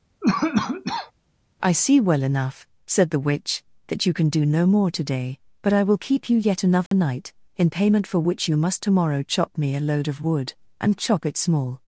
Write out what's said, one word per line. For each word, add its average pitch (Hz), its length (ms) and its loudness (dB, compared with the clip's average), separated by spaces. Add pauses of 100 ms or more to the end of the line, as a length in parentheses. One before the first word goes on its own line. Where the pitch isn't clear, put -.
(1600)
'I 185 100 2
see 269 280 2
well 160 220 2
enough,' 135 440 -4 (200)
said 175 240 2
the 151 80 0
witch, - 440 -4 (240)
'that - 200 -4
you 170 80 0
can 156 160 2
do 147 160 2
no 160 180 2
more 196 260 2
today, 135 480 -6 (220)
but 202 140 0
I 202 80 2
will 202 160 2
keep - 300 -2
you 233 100 4
yet 202 240 0
another 185 320 2
night, 147 400 -2 (220)
in 170 120 2
payment 202 400 2
for 175 140 0
which 170 280 -2
you 151 80 2
must 165 240 0
tomorrow 165 440 0
chop - 340 -4
me 139 160 -2
a 143 60 -2
load 147 260 -2
of 147 160 -6
wood, 156 320 -2 (260)
and 208 160 0
chop - 300 -2
it 147 100 -4
small. 131 440 -2 (160)